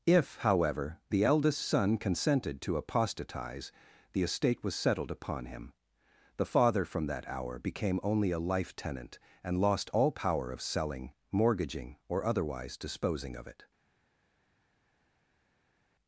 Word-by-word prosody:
If, 170 Hz, -4 st, +5 dB
however, 85 Hz, -, +1 dB
the 100 Hz, -1 st, +4 dB
eldest 150 Hz, +1 st, +4 dB
son 105 Hz, +3 st, +3 dB
consented 100 Hz, -, +1 dB
to -, -, -1 dB
apostatize, -, -, -3 dB, 0.4 s
the 95 Hz, -, +1 dB
estate 120 Hz, -, +1 dB
was 100 Hz, -5 st, -2 dB
settled -, -, +1 dB
upon 60 Hz, -1 st, -6 dB
him, -, -, -12 dB, 0.6 s
the -, -, +1 dB
father 110 Hz, -6 st, +4 dB
from 80 Hz, -1 st, -3 dB
that 75 Hz, -, -5 dB
hour 60 Hz, -1 st, -6 dB
became 95 Hz, -, -2 dB
only 105 Hz, -1 st, +2 dB
a 85 Hz, -2 st, -1 dB
life 95 Hz, +1 st, -1 dB
tenant, 60 Hz, -2 st, -8 dB, 0.3 s
and 90 Hz, 0 st, -1 dB
lost 100 Hz, 0 st, +2 dB
all -, -, +5 dB
power 65 Hz, -, -1 dB
of 65 Hz, -, -8 dB
selling, 70 Hz, -5 st, -3 dB, 0.2 s
mortgaging, 90 Hz, -, +1 dB
or -, -, -1 dB
otherwise 65 Hz, -1 st, -2 dB
disposing 70 Hz, -6 st, -4 dB
of -, -, -12 dB
it. -, -, -17 dB
90 Hz, 135 wpm, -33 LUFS, 70-105 Hz, 0.6 s, If